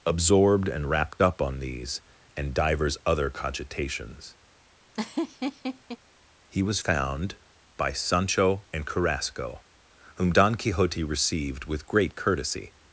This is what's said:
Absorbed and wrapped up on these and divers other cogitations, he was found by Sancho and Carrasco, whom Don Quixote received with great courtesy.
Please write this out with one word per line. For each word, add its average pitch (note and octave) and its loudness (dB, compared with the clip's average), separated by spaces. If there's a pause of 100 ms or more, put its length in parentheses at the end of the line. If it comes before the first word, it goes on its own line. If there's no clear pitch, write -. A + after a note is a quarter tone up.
Absorbed G2 4
and C#2 -4
wrapped D2+ 0
up F2 2
on C2+ -4
these C2 -8 (360)
and C#2+ -4
divers D#2 2
other D2 0
cogitations, - -8 (2000)
he - -2
was G2+ 0
found C#2+ -2 (400)
by C#2 0
Sancho F#2+ 2 (100)
and D2+ -6
Carrasco, C#2 -4 (540)
whom F2+ 2
Don G2+ 6
Quixote F2+ 0
received D2 -2
with D#2 -4
great G2 2
courtesy. - -2 (180)